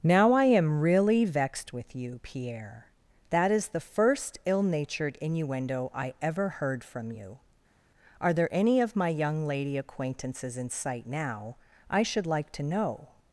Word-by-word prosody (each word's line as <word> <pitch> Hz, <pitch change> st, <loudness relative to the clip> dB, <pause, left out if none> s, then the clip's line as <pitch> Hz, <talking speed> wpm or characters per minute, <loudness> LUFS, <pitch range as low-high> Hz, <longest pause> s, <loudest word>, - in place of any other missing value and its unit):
"Now 190 Hz, +7 st, +8 dB
I 265 Hz, +1 st, +6 dB
am 175 Hz, -, +5 dB
really 195 Hz, +8 st, +5 dB
vexed 145 Hz, -, -2 dB
with 120 Hz, 0 st, -11 dB
you, 125 Hz, -1 st, -9 dB
Pierre; 115 Hz, -3 st, -10 dB, 0.4 s
that 175 Hz, +4 st, +4 dB
is 215 Hz, -2 st, +2 dB
the 165 Hz, -, -5 dB
first 235 Hz, -, +1 dB
ill 190 Hz, +2 st, +2 dB
natured 150 Hz, -4 st, -2 dB
innuendo 135 Hz, -5 st, -3 dB
I 130 Hz, -1 st, -5 dB
ever 160 Hz, +6 st, -1 dB
heard 135 Hz, -9 st, -4 dB
from 115 Hz, -2 st, -9 dB
you. 100 Hz, -4 st, -15 dB, 0.8 s
Are 175 Hz, 0 st, +3 dB
there 170 Hz, 0 st, +2 dB
any 235 Hz, +8 st, +4 dB
of 230 Hz, -2 st, -1 dB
my 180 Hz, -4 st, +2 dB
young 155 Hz, -1 st, -1 dB
lady 140 Hz, -1 st, -2 dB
acquaintances 130 Hz, -2 st, -7 dB
in 125 Hz, -1 st, -6 dB
sight 120 Hz, -4 st, -5 dB
now, 120 Hz, -5 st, -6 dB, 0.3 s
I 200 Hz, +3 st, +3 dB
should 215 Hz, -2 st, -1 dB
like 155 Hz, -2 st, -2 dB
to 145 Hz, -, -7 dB
know?" 190 Hz, +9 st, -3 dB
150 Hz, 160 wpm, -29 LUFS, 130-185 Hz, 0.8 s, Now